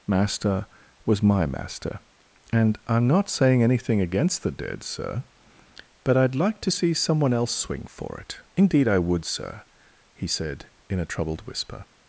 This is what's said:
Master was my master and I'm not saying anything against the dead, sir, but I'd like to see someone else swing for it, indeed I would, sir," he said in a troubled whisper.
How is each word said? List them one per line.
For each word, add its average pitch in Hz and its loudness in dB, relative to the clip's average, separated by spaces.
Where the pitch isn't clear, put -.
Master 98 0
was 104 2
my 101 4
master - -6
and 110 2
I'm 117 2
not 180 2
saying 127 4
anything 117 2
against 95 0
the 78 0
dead, 50 -8
sir, - -8
but 131 4
I'd 131 2
like 185 0
to 190 -2
see 170 0
someone 151 2
else 120 0
swing - -6
for - -12
it, - -14
indeed 151 6
I 101 4
would, 87 2
sir," - -10
he 92 -6
said 78 -6
in 95 -2
a 85 -2
troubled 78 -6
whisper. - -12